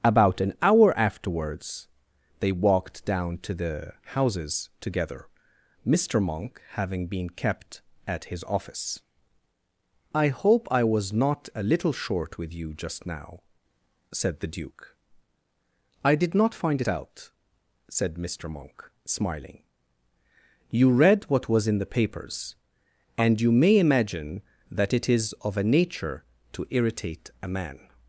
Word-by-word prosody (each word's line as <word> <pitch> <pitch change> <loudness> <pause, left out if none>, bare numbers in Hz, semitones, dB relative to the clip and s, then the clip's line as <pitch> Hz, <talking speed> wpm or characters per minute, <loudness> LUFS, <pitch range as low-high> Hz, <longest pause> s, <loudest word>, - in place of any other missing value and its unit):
About 110 -5 +6
an 95 +1 0
hour 215 0 +8
afterwards 85 -8 -3 0.5
they 95 - +1
walked 95 0 +1
down 90 -4 -2
to 100 - -5
the 85 -4 -6 0.2
Houses 100 - -1
together, - - -5 0.6
Mister 150 - +2
Monk 90 -6 -4
having 95 -2 -4
been 90 0 -5
kept 90 - -5 0.2
at - - -5
his - - -9
office. - - -4 1.2
"I 150 -1 +4
hope 215 - +3
I 125 -2 +4
was 110 -3 +1
not 140 +5 0
a 110 - -6
little 165 - +1
short 90 -11 -5
with 85 -1 -7
you 85 -2 -9
just 75 - -8
now," - - -10 0.7
said - - -2
the 80 - -7
Duke. - - -12 1.1
"I 140 +2 +6
did 170 +2 0
not 220 +3 +4
find 150 -5 -1
it 125 - -2
out," - - -5 0.6
said 80 - -2
Mister 85 -1 -7
Monk, 75 -4 -13 0.2
smiling. - - -5 1.1
"You 125 +2 +5
read 190 - +7
what 130 -4 0
was 110 -1 +3
in 105 -1 +2
the 100 - -5
papers, 115 -4 -3 0.6
and 115 -1 +4
you 120 0 +5
may 175 - +7
imagine 110 - +1 0.3
that 100 +3 0
it 120 0 +1
is 110 -3 +2
of 105 -1 -4
a 100 +2 +1
nature 170 +5 +1 0.3
to - - -6
irritate 115 -10 -2
a 95 - -7
man. 90 -10 -7
110 Hz, 140 wpm, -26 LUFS, 90-135 Hz, 1.2 s, hour